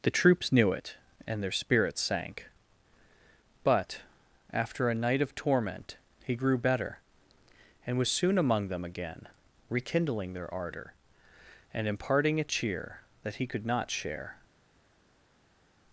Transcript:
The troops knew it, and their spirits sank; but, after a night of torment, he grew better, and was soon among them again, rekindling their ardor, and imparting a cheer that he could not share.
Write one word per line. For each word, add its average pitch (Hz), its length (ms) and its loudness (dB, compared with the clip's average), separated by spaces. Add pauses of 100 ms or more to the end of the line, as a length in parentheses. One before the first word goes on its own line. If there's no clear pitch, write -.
The - 80 4
troops - 400 4
knew 113 200 8
it, - 240 -6 (320)
and 107 160 -4
their 95 80 -2
spirits 101 500 2
sank; - 460 -4 (1160)
but, 113 360 2 (540)
after 117 340 0
a 117 60 2
night 120 260 0
of 139 160 -2
torment, 110 640 -2 (240)
he 123 160 -2
grew 131 200 2
better, 123 420 -2 (880)
and 123 120 0
was 127 120 2
soon 190 280 2
among 110 320 2
them 90 160 -4
again, 85 420 -8 (400)
rekindling 120 640 -2
their 90 220 -8
ardor, 87 400 -8 (800)
and 110 120 0
imparting 143 540 2
a 151 60 -2
cheer - 560 -4 (220)
that 107 120 -4
he 127 120 -2
could 110 180 -4
not 120 240 -2
share. - 480 -8 (1500)